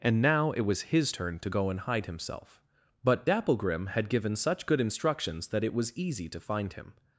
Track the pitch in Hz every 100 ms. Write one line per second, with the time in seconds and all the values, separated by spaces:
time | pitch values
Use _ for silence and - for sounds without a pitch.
0 | 120 113 135 156 151 117 104 95 - 160
1 | 143 - 90 85 98 101 95 92 92 117
2 | 98 82 - - - - _ _ _ _
3 | 123 123 - 214 220 117 98 82 95 117
4 | 107 120 104 107 156 180 - 147 113 -
5 | 156 147 - 80 - 107 110 117 117 -
6 | 180 110 82 85 - 104 98 - 90 -
7 | _